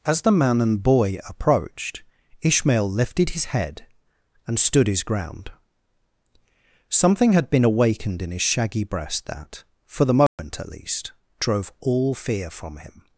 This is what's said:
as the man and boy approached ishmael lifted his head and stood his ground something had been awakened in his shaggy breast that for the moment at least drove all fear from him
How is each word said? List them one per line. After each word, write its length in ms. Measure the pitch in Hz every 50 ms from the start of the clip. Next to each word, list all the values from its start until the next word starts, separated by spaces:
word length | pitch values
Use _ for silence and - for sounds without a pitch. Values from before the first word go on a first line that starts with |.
| _
as 200 | 151 156 165 -
the 80 | 226
man 300 | 208 175 139 127 120 120
and 200 | 120 113 110 101
boy 380 | 98 127 135 127 107 98 95 90 - -
approached 720 | - _ - 151 143 104 76 - _ - - - - - - _ _ _ _ _ - _
ishmael 480 | - 180 - - - 151 123 110 101 98
lifted 420 | 95 107 123 - - - 180 -
his 140 | - - -
head 400 | - - 123 90 73 73 - - _ _ _ _ _ _ _ _ _ _ _ _
and 120 | - 117 -
stood 280 | - - - 143 117
his 160 | 104 98 92 -
ground 480 | - 110 101 87 78 - - 95 - - _ _ _ _ _ _ _ _ _ _ _ _ _ _ _ _ _ _ _ _ _ _ _ _ _ _ _
something 440 | - - - 180 196 - 247 233 196
had 180 | 175 143 -
been 120 | - 131 120
awakened 600 | 113 110 113 123 113 110 - - 107 92 85 90
in 80 | 85
his 100 | 87 90
shaggy 420 | - - - 131 117 101 - 110 104
breast 440 | - - 87 76 - - - _
that 360 | - 73 73 73 _ - - - _ _ _ _
for 200 | _ - - -
the 140 | 127 120 127
moment 400 | 147 143 _ - 80 78 - -
at 120 | - -
least 420 | - - - - - - - - _ _ _ _ _ _
drove 320 | - 120 107 101 95 - _ _
all 340 | - 131 123 127 131 135 131
fear 340 | - - - 117 98 92 80
from 280 | - - - 80 76
him 280 | 76 - - _ 78 _ _ _